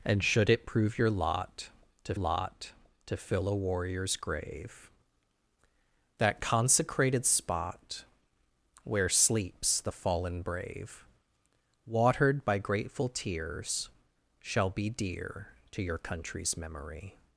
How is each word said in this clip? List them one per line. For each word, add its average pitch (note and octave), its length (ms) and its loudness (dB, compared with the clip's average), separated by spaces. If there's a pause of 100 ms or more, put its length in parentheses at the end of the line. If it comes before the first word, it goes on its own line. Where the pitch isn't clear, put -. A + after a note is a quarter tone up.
And G#2 200 4
should - 260 4
it A#2 160 4
prove A2 320 2
your A2+ 120 4
lot F2 600 -2 (360)
To F#2+ 100 -2
lot F#2 580 -2 (360)
To F#2+ 100 -2
fill F#2 320 -2
a G2+ 60 0
warrior's F#2 640 -2
grave, - 760 -8 (1300)
That G#2 220 2
consecrated C3 840 2
spot - 760 -2 (800)
Where G2+ 240 2
sleeps - 720 2
"the - 120 -4
fallen F2 500 -2
brave," F2+ 600 -8 (840)
Watered B2+ 580 4
by G2+ 140 2
grateful G#2 500 0
tears, D#2+ 840 -4 (480)
shall G2 320 0
be G#2 180 -2
Dear F#2 600 -6 (240)
to A2 100 -4
your E2+ 160 -2
country's F2 580 -6
memory. D#2 600 -10 (200)